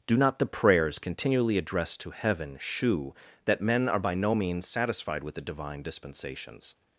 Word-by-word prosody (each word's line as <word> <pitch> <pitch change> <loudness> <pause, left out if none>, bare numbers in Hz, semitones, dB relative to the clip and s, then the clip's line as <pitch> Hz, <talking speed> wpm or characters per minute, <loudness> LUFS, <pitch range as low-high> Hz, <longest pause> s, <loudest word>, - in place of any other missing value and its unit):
Do 115 - +4
not 135 0 +4
the - - +4
prayers, 80 -3 +4
continually 115 +4 +1
addressed 85 -1 -1
to - - -9
heaven, 80 -11 -2
shew, 70 -1 -1 0.3
that - - +3
men 120 +4 +3
are 105 - +2
by 90 -2 -1
no 105 +4 +2
means 90 -4 -1
satisfied 75 -2 0
with 75 - -8
the - - -8
divine 75 -1 -8
dispensations? 70 -2 -7
90 Hz, 170 wpm, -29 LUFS, 75-110 Hz, 0.3 s, Do